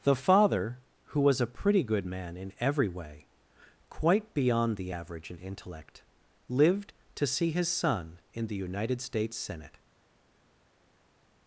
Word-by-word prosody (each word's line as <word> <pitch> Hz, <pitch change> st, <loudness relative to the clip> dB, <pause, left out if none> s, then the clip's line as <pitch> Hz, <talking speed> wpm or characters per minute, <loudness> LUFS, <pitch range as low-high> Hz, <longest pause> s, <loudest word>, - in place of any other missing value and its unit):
The 140 Hz, 0 st, +5 dB
father, 140 Hz, -, +4 dB, 0.3 s
who 145 Hz, -, -1 dB
was 140 Hz, -2 st, +5 dB
a 120 Hz, -, +2 dB
pretty 200 Hz, -, +2 dB
good 110 Hz, -5 st, -1 dB
man 90 Hz, -1 st, -7 dB
in 95 Hz, +1 st, -10 dB
every 135 Hz, -1 st, +2 dB
way, 80 Hz, -5 st, -11 dB, 0.6 s
quite 200 Hz, +7 st, +1 dB
beyond 115 Hz, -6 st, +2 dB
the 90 Hz, -1 st, -6 dB
average 85 Hz, -1 st, -9 dB
in 85 Hz, -, -13 dB
intellect, 90 Hz, -4 st, -12 dB, 0.4 s
lived 170 Hz, +11 st, +3 dB, 0.2 s
to 145 Hz, -, +1 dB
see 145 Hz, +6 st, +1 dB
his 175 Hz, +1 st, 0 dB
son 110 Hz, -, 0 dB
in 115 Hz, 0 st, -4 dB
the 105 Hz, -3 st, -5 dB
United 105 Hz, +7 st, -3 dB
States 115 Hz, -3 st, -3 dB
Senate. 80 Hz, -7 st, -8 dB
115 Hz, 140 wpm, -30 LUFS, 90-145 Hz, 0.6 s, The